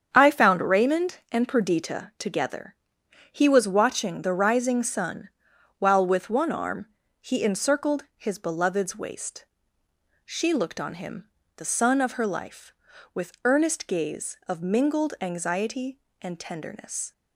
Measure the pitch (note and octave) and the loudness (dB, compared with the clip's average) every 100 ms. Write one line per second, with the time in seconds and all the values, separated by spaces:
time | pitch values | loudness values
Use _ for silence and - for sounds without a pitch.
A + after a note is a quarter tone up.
0 | _ B3 C#4+ D4 A3 F3+ F3 F#3+ B3+ D#4+ | _ 6 6 6 4 4 2 2 2 0
1 | F4+ - _ A#3 A#3+ B3 F#3 E3 - - | -2 -6 _ -2 0 0 0 -2 -2 -10
2 | - _ G3+ E3+ C3 - - _ _ _ | -12 _ -6 -4 -4 -6 -14 _ _ _
3 | _ _ _ - D4 C4+ G#3+ F#3+ A#3+ - | _ _ _ 2 6 6 6 2 2 0
4 | G#3 E3 F#3 F3+ G3+ B3 B3 B3 A#3 - | -6 -4 -2 2 2 2 0 -2 -2 -4
5 | E3+ - - _ _ _ _ _ G3 G3 | -6 -8 -18 _ _ _ _ _ 4 6
6 | F#3 F#3 - A3+ - - F2 - G#3 _ | 4 2 2 0 0 -2 -4 -6 -10 _
7 | _ _ - B3+ A3 F#3 - C#4+ D4 C#4+ | _ _ -4 0 0 0 0 0 0 -4
8 | - _ A3+ F#3 E3+ E3 F3+ F#3+ F#3 G#3+ | -6 _ -8 -6 -6 -2 -2 0 -4 -8
9 | - - - - _ _ _ _ _ _ | -12 -10 -14 -14 _ _ _ _ _ _
10 | _ _ - - E4 D4+ E3 - D3+ E3+ | _ _ -12 -4 0 0 -2 -4 -8 -8
11 | - - - _ _ - E3 - A#3 C4+ | -12 -12 -18 _ _ -12 -6 0 2 2
12 | B3+ - A3 E3 - - - _ _ - | 0 -2 -4 -4 -8 -18 -20 _ _ -20
13 | - - F3 _ B3 C#4 D#4+ - - F3 | -12 -8 -8 _ 2 4 2 -2 -4 -2
14 | D3+ D3+ - - - E3+ F3+ G#3+ D4 D4+ | -2 -6 -10 -12 -8 -6 0 2 2 2
15 | D4+ - F#3 F3 F3 F3+ G#3+ C4 C4 C4+ | -2 -4 -8 -4 -4 -2 -4 -6 -10 -12
16 | _ _ F#3 E3+ - E3+ - - - - | _ _ -10 -10 -10 -10 -10 -14 -12 -10
17 | - _ _ | -10 _ _